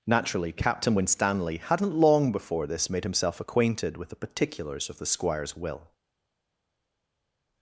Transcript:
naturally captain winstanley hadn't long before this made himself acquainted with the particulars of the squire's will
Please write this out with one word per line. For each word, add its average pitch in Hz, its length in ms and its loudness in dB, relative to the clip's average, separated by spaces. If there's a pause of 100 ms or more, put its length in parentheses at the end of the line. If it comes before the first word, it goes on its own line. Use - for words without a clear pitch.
naturally 107 440 2
captain - 440 0
winstanley 95 640 0
hadn't 175 360 -2
long 151 380 6
before 82 360 -4
this 82 220 -4
made 90 160 -2
himself 90 380 -2
acquainted 113 560 0
with 85 140 -10
the - 60 -12
particulars 78 760 -4
of - 80 -14
the - 80 -10
squire's 76 500 -2
will 80 320 -8 (1700)